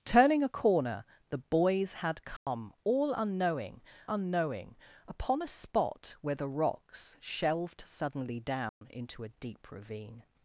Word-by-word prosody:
Turning 275 Hz, +6 st, +8 dB
a 275 Hz, -, +2 dB
corner 150 Hz, -, +2 dB, 0.2 s
the 145 Hz, -, -3 dB
boys 185 Hz, +8 st, +3 dB
had 160 Hz, -2 st, -3 dB
come, 115 Hz, -5 st, -7 dB
all 265 Hz, +6 st, +3 dB
unknowing 185 Hz, -, -1 dB, 0.2 s
unknowing, 180 Hz, -6 st, -2 dB, 0.3 s
upon 260 Hz, +5 st, -1 dB
a 340 Hz, -, -5 dB
spot -, -, +1 dB
where 145 Hz, -1 st, -1 dB
the 140 Hz, 0 st, -4 dB
rocks 150 Hz, +3 st, 0 dB
shelved 165 Hz, +2 st, -2 dB
suddenly 135 Hz, -6 st, -3 dB
down 125 Hz, -4 st, -5 dB
into 120 Hz, -1 st, -9 dB
a 110 Hz, -, -8 dB
deep 115 Hz, 0 st, -13 dB
ravine. 110 Hz, +2 st, -12 dB
155 Hz, 130 wpm, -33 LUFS, 120-195 Hz, 0.3 s, Turning